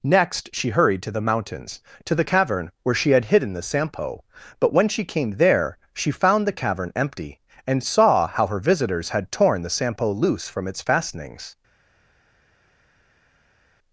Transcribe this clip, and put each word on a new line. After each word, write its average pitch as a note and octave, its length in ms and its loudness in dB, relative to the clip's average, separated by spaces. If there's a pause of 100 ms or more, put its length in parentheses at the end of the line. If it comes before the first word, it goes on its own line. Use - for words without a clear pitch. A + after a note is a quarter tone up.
Next F3 480 2
she - 200 -4
hurried G2+ 320 2
to A2 80 -6
the G#2 100 -2
mountains, G#2+ 580 -4 (260)
to E3 100 0
the D#3 100 2
cavern A#2 480 0 (120)
where B2 120 2
she - 160 2
had B2+ 140 6
hidden C#3 260 2
the F2 100 -6
Sampo, A2 640 -6 (380)
but - 100 2
when G3 160 4
she G#3 160 -4
came C3 280 -4
there G#2 460 2 (160)
she - 160 -4
found G3 380 2
the G3 80 -4
cavern F#2 400 -4
empty, F#2 460 -6 (260)
and C3 160 0
saw C#3+ 440 4
how G#2+ 200 0
her G2 140 -4
visitors A2+ 480 0
had G2+ 200 -4
torn C3+ 320 2
the E2+ 80 -8
Sampo A#2+ 440 -2
loose A#2 340 -2
from F#2+ 220 -6
its - 120 -10
fastenings. E2 760 -4 (2250)